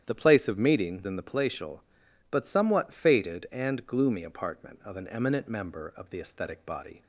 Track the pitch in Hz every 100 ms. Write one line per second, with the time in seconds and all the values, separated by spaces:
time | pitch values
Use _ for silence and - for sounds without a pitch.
0 | - 110 156 147 - 98 127 147 87 92
1 | 98 95 - 135 135 - 78 71 _ _
2 | _ _ _ 143 - 196 220 202 - -
3 | 165 127 87 87 - 123 135 131 - 120
4 | 135 98 82 - 92 78 - - 101 95
5 | 92 113 127 139 117 110 87 82 78 -
6 | - 92 80 - 82 - - 78 - -